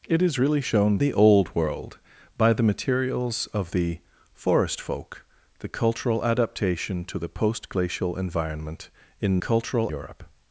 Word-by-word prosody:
It 165 +1 +2
is 170 -8 +2
really 145 +3 +3
shown 105 -5 +3
the 145 -1 +1
Old 100 -3 +6
World 80 -2 -3 0.4
by 115 0 +5
the 115 - 0
materials 125 +2 0
of 100 -5 -4
the 85 -2 -1 0.3
"Forest - - +1
folk," - - -8 0.4
the - - -7
cultural 115 0 -1
adaptation 100 -6 -1
to - - -6
the 85 - -6
post 110 +4 -2
glacial 90 -1 -2
environment 80 -3 -5 0.3
in 95 -2 +1
cultural 115 +2 0
Europe. 75 -8 -9
105 Hz, 145 wpm, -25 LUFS, 90-120 Hz, 0.4 s, Old